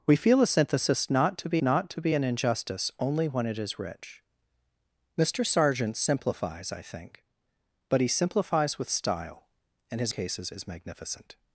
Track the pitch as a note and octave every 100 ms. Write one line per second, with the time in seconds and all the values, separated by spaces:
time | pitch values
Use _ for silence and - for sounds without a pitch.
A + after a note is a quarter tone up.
0 | - D3+ A3+ C4 B3 - D3+ C#3 - C3+
1 | - C3 D#3+ F#3 E3 E3 C3 D3 F#3+ -
2 | D#3+ D3+ C3 A#2+ B2 A2+ - F#2+ - -
3 | B2+ D3+ D#3+ B2+ A#2 G#2+ G#2 - F#2 -
4 | - - _ _ _ _ _ _ _ _
5 | _ - D#3+ - A#3 - D3 B2 A2 A2+
6 | - C#3 - - F2+ E2 F#2 F#2 - E2
7 | F2+ - _ _ _ _ _ _ _ C3+
8 | B2+ - F3 G#3+ - D#3+ D3 - B2+ -
9 | - E2+ D#2+ D#2 _ _ _ _ _ A#2
10 | A#2 - F2+ - F2+ F2+ - E2+ - D#2+
11 | D#2 - - - _